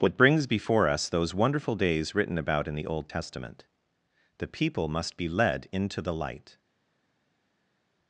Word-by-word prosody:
What -, -, +3 dB
brings 140 Hz, +2 st, +7 dB
before 110 Hz, -3 st, +3 dB
us 75 Hz, +1 st, 0 dB
those 85 Hz, 0 st, -1 dB
wonderful 120 Hz, +4 st, +1 dB
days 80 Hz, -5 st, 0 dB
written 95 Hz, -5 st, 0 dB
about 75 Hz, -1 st, -1 dB
in 75 Hz, -, -6 dB
the 75 Hz, 0 st, -6 dB
Old 80 Hz, -3 st, -5 dB
Testament -, -, -9 dB, 0.7 s
the -, -, -6 dB
people 155 Hz, -, -2 dB
must 80 Hz, +2 st, -4 dB
be 90 Hz, -, -3 dB
led 80 Hz, -, +1 dB
into 100 Hz, +1 st, -3 dB
the 90 Hz, -, -4 dB
light." 75 Hz, -6 st, -8 dB
85 Hz, 155 wpm, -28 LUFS, 80-110 Hz, 0.7 s, brings